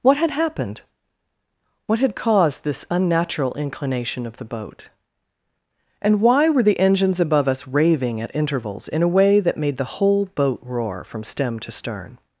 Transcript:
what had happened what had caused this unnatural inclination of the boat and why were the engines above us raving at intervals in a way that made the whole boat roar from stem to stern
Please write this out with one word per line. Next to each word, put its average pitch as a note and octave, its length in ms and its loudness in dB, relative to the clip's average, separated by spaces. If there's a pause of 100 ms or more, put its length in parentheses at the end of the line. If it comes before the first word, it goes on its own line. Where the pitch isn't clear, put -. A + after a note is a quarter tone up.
what C#4 160 4
had D4+ 140 0
happened G3+ 500 -4 (1040)
what G#3+ 140 0
had A#3+ 160 0
caused F#3+ 480 2
this - 260 -4
unnatural E3+ 640 0
inclination C3 720 -6
of A2+ 120 -10
the A#2 80 -10
boat A2 400 -10 (1160)
and G#3 200 2
why C4 280 4
were C#4+ 140 2
the G3+ 160 4
engines F#3+ 400 2
above D3 280 2
us C3 200 -4
raving C3 520 2
at A2+ 160 -8
intervals B2 520 -4
in D#3+ 160 -2
a F3 40 2
way G3 320 4
that F3 180 0
made D3 200 -2
the - 220 -6
whole G3+ 260 2
boat C#3 380 -2
roar A#2 400 -6
from A2 200 -10
stem A#2+ 360 -4
to - 120 -10
stern G#2 460 -8 (240)